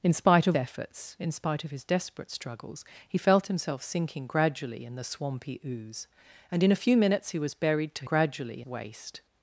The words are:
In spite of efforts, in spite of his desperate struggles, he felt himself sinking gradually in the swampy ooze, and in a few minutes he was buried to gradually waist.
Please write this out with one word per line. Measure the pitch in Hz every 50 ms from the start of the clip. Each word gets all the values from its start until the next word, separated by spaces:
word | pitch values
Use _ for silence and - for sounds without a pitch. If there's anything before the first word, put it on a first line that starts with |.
| -
In | 175 165
spite | - _ 190 175 170 -
of | 190 160
efforts, | 139 127 - - - 113 - - - - - -
in | _ 185 165
spite | 151 - - 160 151 147 -
of | 147
his | 143 135 -
desperate | - 180 180 - - _ - - -
struggles, | - - - 131 117 - - - - - - - - - -
he | _ -
felt | 180 - 196 190 196 190
himself | - 190 170 - - 143 127
sinking | - - - 175 170 156 - 151 131
gradually | 120 - 156 156 160 143 - 147 123 117 - 120
in | 120 123
the | 127 123
swampy | - - - 147 139 135 123 - 143 123 - -
ooze, | 139 123 117 110 110 110 - - _ _ _ _ _ - - _ _
and | 180 175
in | 180 190
a | 202 -
few | - 240 254
minutes | 240 214 196 196 - - -
he | -
was | 160 147 143 -
buried | _ 165 156 156 151 156 151 _
to | - 135
gradually | - 156 156 160 156 135 - 131 117 113 113 117
waist. | 123 123 117 110 113 113 - - - - - _ _ _ _